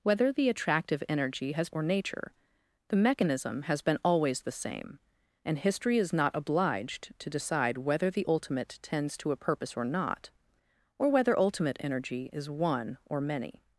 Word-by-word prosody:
Whether 225 +6 +4
the 275 -2 +4
attractive 155 -8 +1
energy 135 -2 -1
has 165 +3 -2
or 160 -1 -3
Nature, 190 +4 -1 0.6
the 210 - +2
mechanism 195 - +2
has 145 -2 -1
been 155 -2 +2
always 155 -7 +3
the - - -6
same, - - -8 0.5
and 160 -2 -1
history 225 +7 +2
is 180 -5 +1
not 145 -3 +3
obliged 150 -1 -1
to - - -8
decide 130 -4 0
whether 145 +7 +1
the 190 0 -2
Ultimate 145 -6 -1
tends 145 -2 -3
to 150 - -1
a - - -4
purpose 155 +3 -3
or 120 - -2
not, 180 +10 -2 0.7
or 280 +1 +3
whether 255 -4 +5
ultimate 185 -8 +2
energy 130 -2 -4
is 150 0 -7
one 145 -7 -1
or 145 - -3
many. 145 -2 -5
155 Hz, 165 wpm, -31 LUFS, 140-190 Hz, 0.7 s, whether